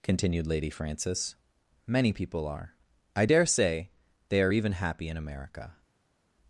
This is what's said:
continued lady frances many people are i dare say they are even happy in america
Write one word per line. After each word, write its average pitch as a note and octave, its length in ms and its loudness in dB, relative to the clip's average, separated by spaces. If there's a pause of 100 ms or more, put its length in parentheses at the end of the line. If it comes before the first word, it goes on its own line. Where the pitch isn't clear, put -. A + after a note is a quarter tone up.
continued F2 440 2
lady D#2 220 0
frances D#2 680 -6 (520)
many A#2+ 260 2
people E2 340 -4
are - 260 -10 (420)
i G#2 100 4
dare D#3 220 6
say F2+ 460 0 (380)
they G2 120 4
are F#2+ 120 4
even G#2+ 220 2
happy E2 360 -4
in D#2+ 80 -6
america D2+ 600 -12 (720)